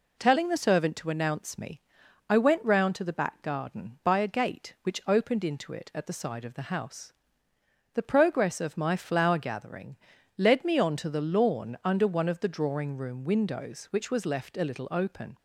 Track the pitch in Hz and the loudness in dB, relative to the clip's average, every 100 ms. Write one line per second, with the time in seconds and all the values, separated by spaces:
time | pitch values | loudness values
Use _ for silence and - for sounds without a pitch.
0 | _ _ 233 269 349 339 - 180 160 - | _ _ 4 4 2 0 4 4 2 -2
1 | 160 160 156 151 - - - - _ _ | -6 -2 -2 -2 -8 -12 -12 -14 _ _
2 | _ _ _ 214 247 330 233 196 190 180 | _ _ _ 4 6 2 4 4 4 0
3 | 175 165 151 _ 156 139 127 - 95 123 | -4 -2 -4 _ -6 -6 -6 -10 -12 -2
4 | 175 190 208 247 254 - - _ - - | 2 2 2 -2 -2 -4 -16 _ -6 -4
5 | - 208 - 226 175 143 - 135 - 160 | 2 2 2 -2 -2 -6 -8 -12 -8 -10
6 | - 180 139 117 117 - 131 175 120 - | -8 -8 -6 -8 -10 -10 -6 -6 -6 -14
7 | - _ _ _ _ _ _ _ _ - | -20 _ _ _ _ _ _ _ _ -6
8 | - 277 339 285 190 - 156 - 156 180 | 2 4 4 4 0 0 -6 -2 -2 -2
9 | - 170 170 170 135 107 113 - 131 135 | 0 2 4 2 -2 -8 -10 -14 -14 -18
10 | _ _ _ - 196 269 339 320 165 147 | _ _ _ 2 4 4 2 2 2 0
11 | 165 151 151 190 240 127 110 120 185 190 | -2 -2 0 2 2 0 -6 -6 -2 2
12 | 208 170 165 170 202 160 151 143 147 135 | 2 2 0 0 -4 0 -2 0 -4 -6
13 | 127 127 135 214 208 123 - - - 202 | -6 -6 0 0 0 -4 -8 -14 -4 -4
14 | - 247 170 139 - - 156 123 127 175 | -2 -2 0 -4 -2 0 0 -2 -4 -2
15 | 190 - 117 - | -2 -6 -14 -14